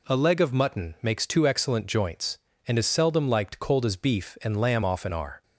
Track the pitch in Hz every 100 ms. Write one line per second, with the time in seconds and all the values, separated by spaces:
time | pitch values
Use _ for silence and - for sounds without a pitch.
0 | - 131 156 175 165 127 135 107 85 -
1 | 113 110 - 165 147 127 - 117 101 113
2 | 92 - - - _ _ - 117 107 -
3 | 165 156 139 113 101 - - 135 120 95
4 | 139 107 - - 113 104 120 117 98 92
5 | 92 82 73 - _